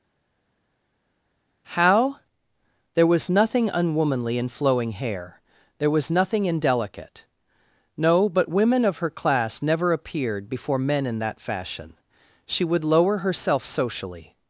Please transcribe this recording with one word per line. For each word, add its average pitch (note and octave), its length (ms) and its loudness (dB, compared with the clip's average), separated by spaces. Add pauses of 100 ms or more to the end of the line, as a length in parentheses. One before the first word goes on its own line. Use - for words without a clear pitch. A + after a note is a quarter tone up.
(1700)
How? G#3 500 2 (720)
There E3 140 4
was E3+ 200 2
nothing A3 420 2
unwomanly D3+ 680 0
in B2 120 -2
flowing B2 420 0
hair, G2 500 -8 (380)
there D3 100 2
was D3+ 220 0
nothing F#3+ 340 0
indelicate. B2+ 760 -2 (760)
No, E3+ 320 4
but F3+ 180 0
women A3+ 360 2
of G3 140 0
her E3 120 -2
class B2+ 540 -2
never E3 280 0
appeared A#2 560 -4
before C3 300 -4
men C#3 300 -2
in A2+ 100 -4
that A2 220 -6
fashion, F2+ 580 -8 (480)
she - 180 -2
would E3 200 0
lower E3+ 340 4
herself E3+ 480 -2
socially. F#2 680 -6 (140)